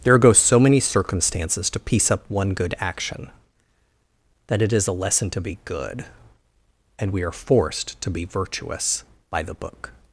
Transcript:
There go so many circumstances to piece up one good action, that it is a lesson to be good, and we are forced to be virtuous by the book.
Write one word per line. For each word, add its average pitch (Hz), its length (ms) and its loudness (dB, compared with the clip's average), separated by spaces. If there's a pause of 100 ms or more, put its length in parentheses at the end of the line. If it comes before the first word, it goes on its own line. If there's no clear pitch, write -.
There 123 140 8
go 120 160 8
so - 260 6
many 135 200 6
circumstances 90 880 -2
to - 100 -6
piece - 300 0
up 101 180 0
one 98 260 -2
good 90 260 -2
action, - 480 -8 (1200)
that 107 140 0
it 107 100 0
is 107 160 0
a 95 60 -2
lesson 92 380 -2
to 92 100 -6
be - 240 -10
good, 69 400 -10 (960)
and 101 100 -2
we 95 120 -4
are 85 100 -4
forced - 720 -2
to - 80 -6
be 85 140 -6
virtuous - 760 -8 (260)
by 82 140 -6
the 82 120 -12
book. - 440 -16 (140)